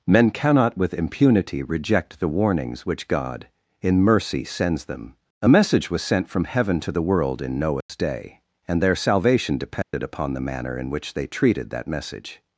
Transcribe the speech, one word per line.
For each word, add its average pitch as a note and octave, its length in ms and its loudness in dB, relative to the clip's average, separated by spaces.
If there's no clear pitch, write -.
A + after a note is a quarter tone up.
Men A2 220 8
cannot C3+ 480 2
with F#2 160 0
impunity F2 680 2
reject D#2+ 560 -2
the F2+ 80 -2
warnings D#2 580 -2
which E2+ 220 -6
God C2 400 -4
in F#2 200 4
mercy G2 420 2
sends E2+ 420 -4
them. B1 300 -12
A G#2+ 80 4
message D3+ 420 4
was E2+ 140 -4
sent F#2+ 260 -2
from F2 160 -2
heaven F#2+ 360 -2
to - 100 -6
the E2 100 -2
world D#2 400 0
in C2 180 -4
Noah's D2 360 -4
day, C#2+ 460 -6
and E2+ 160 0
their F#2 120 4
salvation G#2 600 2
depended - 460 -6
upon C#2 300 -6
the C2 80 -6
manner B1+ 360 -6
in B1+ 140 -6
which D2 220 -8
they C#2+ 140 -6
treated C#2 440 0
that A#1+ 160 -8
message. C#2+ 540 -10